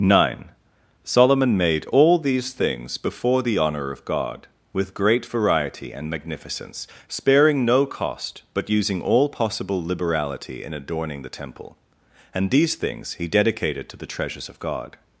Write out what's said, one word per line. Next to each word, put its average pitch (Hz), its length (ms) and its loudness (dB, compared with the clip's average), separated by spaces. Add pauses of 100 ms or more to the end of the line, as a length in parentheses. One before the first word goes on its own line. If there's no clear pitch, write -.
Nine, 90 420 4 (580)
Solomon 127 540 4
made 82 320 2
all 156 280 6
these 131 360 -2
things 64 440 -4
before 123 460 -2
the 110 160 0
honor 73 320 -2
of 67 120 -12
God, 67 440 -6 (260)
with 95 220 -2
great 113 280 2
variety 78 680 -2
and 73 180 -8
magnificence, 78 800 -10 (200)
sparing 143 580 2
no 127 200 4
cost, - 560 -8 (140)
but 98 120 -2
using 104 360 0
all 123 260 2
possible 104 500 -2
liberality 80 840 -4
in 78 100 -10
adorning 76 480 -6
the 64 160 -12
temple; - 400 -14 (560)
and 95 160 0
these 151 240 2
things 57 460 -6
he 85 80 -4
dedicated 82 640 0
to - 80 -18
the 80 120 -12
treasures 78 400 -8
of 76 80 -20
God. 67 400 -8 (220)